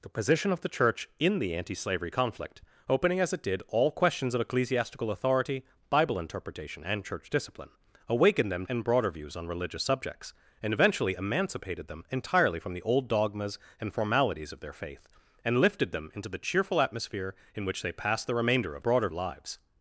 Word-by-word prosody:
The - - -15
position 160 +7 +2
of 180 -2 -1
the 185 - -3
Church 120 -7 +2
in 180 +7 +4
the 90 - -2
anti 85 - -5
slavery 90 -2 -2
conflict, 125 +2 -3 0.3
opening 180 +7 +3
as 180 -2 +2
it - - -4
did 95 -1 -1
all 115 +7 +3
questions 150 -7 +2
of 125 - +2
ecclesiastical 120 -2 -1
authority, 130 +4 +1 0.3
Bible 150 -3 +4
interpretation, 80 -3 -8
and 100 +2 -2
church - - -8
discipline, - - -3 0.4
awakened 120 - +5
them 90 +1 -3
and 120 -3 -2
broader 120 -1 +3
views 75 -1 -11
on 85 0 -8
religious 85 -1 -4
subjects, - - -3 0.3
and - - -1
eventually 95 - +4
emancipated 145 - -3
them 80 +1 -12
entirely 130 - +3
from 90 +2 -8
the 90 - -7
old 125 +3 +2
dogmas 105 -2 0 0.2
and 105 -3 -6
formalities 115 - +1
of - - -14
their - - -11
faith, - - -12 0.4
and 120 +2 +4
lifted 205 -1 +3
them 80 0 -6
into 105 +2 -8
the - - -7
cheerful 190 +1 +2
atmosphere 100 -5 -2 0.2
in 105 - -5
which 95 0 -3
they 85 - -3
passed 110 +1 -1
the 125 - 0
remainder 120 +1 +2
of - - -13
broader 120 -1 +3
lives. 90 +2 -6
115 Hz, 190 wpm, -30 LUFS, 95-130 Hz, 0.4 s, awakened